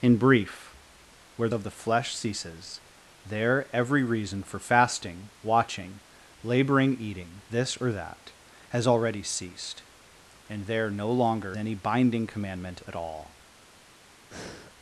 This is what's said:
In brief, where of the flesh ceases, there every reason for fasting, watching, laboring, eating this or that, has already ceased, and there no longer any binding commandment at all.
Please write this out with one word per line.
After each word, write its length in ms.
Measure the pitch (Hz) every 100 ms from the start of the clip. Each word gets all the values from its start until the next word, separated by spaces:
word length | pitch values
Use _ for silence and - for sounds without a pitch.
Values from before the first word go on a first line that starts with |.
In 160 | 123 117
brief, 560 | 123 127 95 - - - - - - - -
where 140 | - 117
of 100 | 117
the 80 | 104
flesh 460 | - - 113 -
ceases, 680 | - 113 98 87 82 92 - - - - -
there 440 | 98 107 113 135 135
every 320 | 117 123 143
reason 400 | 123 113 101 98
for 160 | 95 98
fasting, 680 | - 120 120 - 98 87 104 -
watching, 580 | 107 113 113 - 92 98 - - - -
laboring, 540 | 113 123 139 139 135 127
eating 440 | 110 92 87 92 -
this 260 | 117 127 -
or 140 | 127
that, 400 | 101 80 82 - - - - -
has 180 | 120 120
already 340 | 120 117 104
ceased, 640 | 92 - 90 90 - - - - - - - - -
and 160 | 104
there 240 | 98 113 110
no 220 | 101 104
longer 440 | 123 117 113 95
any 200 | 101 107
binding 500 | 107 107 117 127 113
commandment 560 | 110 107 101 92 92 90 -
at 80 |
all. 400 | 87 82 78 76 - - - - - - - - - - - - - - -